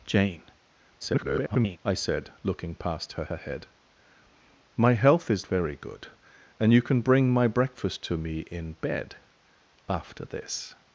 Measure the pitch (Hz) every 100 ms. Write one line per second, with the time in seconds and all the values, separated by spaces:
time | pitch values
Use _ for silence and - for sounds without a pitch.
0 | - 104 98 82 - _ _ _ _ _
1 | - - - - 135 131 107 90 110 92
2 | - 76 - - 98 90 85 85 87 80
3 | - - 76 82 - 67 - _ _ _
4 | _ _ _ _ _ _ _ - 120 117
5 | 135 170 - 98 - 92 82 71 - 52
6 | - - - - - _ 110 120 123 127
7 | 117 131 131 123 120 110 131 - 95 -
8 | - 82 80 80 - 87 82 80 147 139
9 | - - _ _ _ _ _ _ - 90
10 | - - - - - - - - _